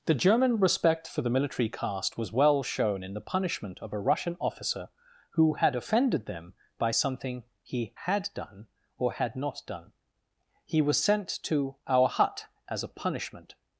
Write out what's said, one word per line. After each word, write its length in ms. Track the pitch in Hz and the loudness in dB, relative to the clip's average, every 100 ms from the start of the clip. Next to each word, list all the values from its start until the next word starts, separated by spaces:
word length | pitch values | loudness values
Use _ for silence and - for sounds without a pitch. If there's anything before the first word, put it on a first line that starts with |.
| - | 2
The 80 | |
German 440 | 139 180 233 254 226 | 4 4 4 4 4
respect 480 | 185 - 170 165 - | 2 4 2 0 -4
for 140 | - | -4
the 80 | 120 | 0
military 400 | 127 139 - 113 | 0 0 0 -2
caste 480 | - 113 98 - - | 0 -4 -2 -4 -4
was 160 | 101 | -2
well 300 | 113 147 143 | 4 4 4
shown 400 | 131 - 110 95 | 0 0 0 0
in 100 | 95 | -4
the 140 | 101 - | -8 -4
punishment 520 | 185 185 - 98 90 | -2 -2 -4 -8 -8
of 100 | 104 | -6
a 60 | 104 | -2
Russian 360 | 104 151 175 175 | 0 0 0 -2
officer 500 | 170 - - 95 90 _ _ _ _ | -4 -4 -6 -6 -8 _ _ _ _
who 220 | - 160 | 4 4
had 220 | 151 160 | 4 2
offended 500 | 123 - 226 269 156 | 0 0 2 4 0
them 300 | 107 85 85 - _ _ | -2 -8 -10 -18 _ _
by 120 | 117 | 0
something 540 | 117 139 131 131 127 - _ | 0 -2 -4 -6 -8 -12 _
he 300 | - 123 113 - | -6 -4 -4 -6
had 260 | - 202 180 | -2 -2 -2
done 320 | - 82 98 110 _ _ _ | -8 -10 -12 -18 _ _ _
or 140 | 123 | -2
had 220 | - 123 | 0 -4
not 280 | 131 143 - | -2 -6 -6
done. 280 | - 90 85 _ _ _ _ _ _ _ | -10 -10 -10 _ _ _ _ _ _ _
He 180 | _ 156 | _ 0
was 200 | 147 143 | 2 2
sent 400 | - 208 185 - | 2 0 -2 -10
to 320 | - 139 135 - - | -2 0 0 -6 0
our 220 | 127 127 | 4 4
hut 380 | - - - - _ - | 4 0 0 -18 _ -8
as 160 | 107 | -6
a 60 | 113 | -6
punishment. 680 | - 185 139 - 90 85 - _ | -4 -4 -4 -8 -12 -20 -20 _